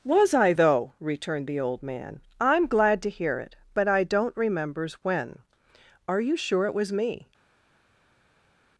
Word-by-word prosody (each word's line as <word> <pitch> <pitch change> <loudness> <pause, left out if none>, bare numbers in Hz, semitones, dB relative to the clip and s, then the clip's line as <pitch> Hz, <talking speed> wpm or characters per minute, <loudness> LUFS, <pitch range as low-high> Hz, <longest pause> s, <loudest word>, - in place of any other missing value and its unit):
'Was 370 +6 +4
I 210 -10 +6
though?' 150 -7 +3
returned 150 -1 -5
the 145 0 -4
old 125 0 -4
man. 135 +2 -10 0.2
'I'm 300 +7 +4
glad 215 -5 +4
to 205 - -3
hear 190 -5 -3
it, - - -14 0.2
but 205 -1 +1
I 195 -1 +4
don't 205 +6 -1
remembers 160 -7 -3
when. 185 -4 -3 0.7
Are 190 +4 0
you 300 +8 0
sure 195 -8 0
it - - -3
was 205 -1 -2
me? 220 +4 -3
195 Hz, 155 wpm, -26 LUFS, 155-220 Hz, 0.7 s, I